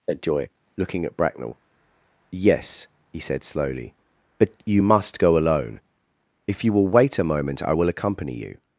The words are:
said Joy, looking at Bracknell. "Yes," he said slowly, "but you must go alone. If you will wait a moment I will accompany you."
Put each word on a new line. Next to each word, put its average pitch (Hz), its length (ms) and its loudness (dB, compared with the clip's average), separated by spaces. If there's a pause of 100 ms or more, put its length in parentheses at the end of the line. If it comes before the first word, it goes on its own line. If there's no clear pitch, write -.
said 78 140 -4
Joy, 71 260 -2 (280)
looking 90 300 -4
at - 100 -8
Bracknell. 65 420 -2 (720)
"Yes," 92 580 0 (240)
he 82 80 -10
said 67 240 -6
slowly, 65 500 -6 (440)
"but - 160 2 (120)
you 101 160 2
must 101 420 2
go 85 180 4
alone. 73 440 0 (680)
If 101 180 -6
you 110 80 2
will 101 140 4
wait 123 320 4
a 95 40 0
moment 71 400 -2
I 76 100 0
will 87 160 2
accompany 85 460 -4
you." 50 220 -14 (220)